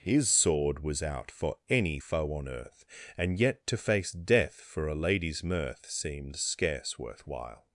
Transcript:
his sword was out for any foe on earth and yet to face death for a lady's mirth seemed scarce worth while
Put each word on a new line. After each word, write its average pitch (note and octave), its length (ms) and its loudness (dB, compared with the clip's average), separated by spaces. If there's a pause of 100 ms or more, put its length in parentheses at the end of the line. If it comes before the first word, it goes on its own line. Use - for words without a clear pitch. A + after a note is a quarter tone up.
his B2+ 260 4
sword D2 500 4
was D2+ 240 -2
out C#2 260 -4
for - 300 -4 (100)
any F2 300 2
foe D2+ 380 -2
on C#2+ 140 -4
earth B1 380 -10 (320)
and F2+ 220 0
yet B2+ 260 2
to A2+ 140 -2
face G2+ 340 0
death F2+ 440 2
for - 340 -4
a D2+ 40 -2
lady's E2 480 0
mirth E2 480 -2
seemed C#2+ 460 -8
scarce - 640 -4
worth A1+ 260 -12
while A#1+ 380 -10 (100)